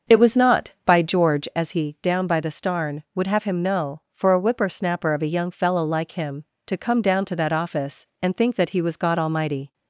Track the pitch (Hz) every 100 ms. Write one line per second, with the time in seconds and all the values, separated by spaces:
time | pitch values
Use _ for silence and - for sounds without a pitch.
0 | _ 226 233 247 254 226 - _ - 175
1 | 165 185 165 147 - 165 165 170 151 151
2 | 180 180 185 165 156 - 190 175 151 147
3 | - - 185 208 208 180 180 190 147 151
4 | _ _ 190 185 202 240 190 - 180 175
5 | 160 147 156 175 175 - 180 180 156 160
6 | 165 - 151 139 - _ - 185 - 240
7 | 202 185 190 170 156 160 170 156 139 -
8 | - _ 180 185 240 240 170 185 170 160
9 | 170 170 160 160 156 139 139 _